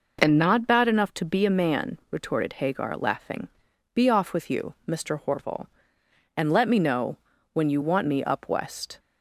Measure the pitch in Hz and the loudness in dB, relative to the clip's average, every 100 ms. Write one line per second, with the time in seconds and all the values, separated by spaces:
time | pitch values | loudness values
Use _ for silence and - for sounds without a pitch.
0 | _ - 156 151 165 233 233 240 240 214 | _ 2 4 6 4 2 4 2 4 2
1 | 202 - 165 190 202 185 170 143 - - | 0 -4 -2 0 2 2 2 0 -4 -10
2 | _ - - 123 - - 135 135 107 - | _ -10 -4 -4 -4 -4 -6 -4 -6 -4
3 | 110 - - - - _ _ _ _ - | -4 -4 -6 -10 -10 _ _ _ _ 0
4 | 254 214 175 175 - - - - - 165 | 2 2 0 -6 -4 -6 -6 -10 -8 -6
5 | - 151 - 139 - - - _ _ _ | -4 -6 -4 -4 -6 -8 -12 _ _ _
6 | _ _ _ - 156 180 240 226 151 123 | _ _ _ -4 2 2 4 2 2 0
7 | 117 - _ _ _ 160 151 143 147 190 | -4 -8 _ _ _ -2 0 0 0 0
8 | 147 139 - 135 - - - - - - | 0 -2 -2 -4 -2 -4 -4 -14 -14 -16
9 | _ _ | _ _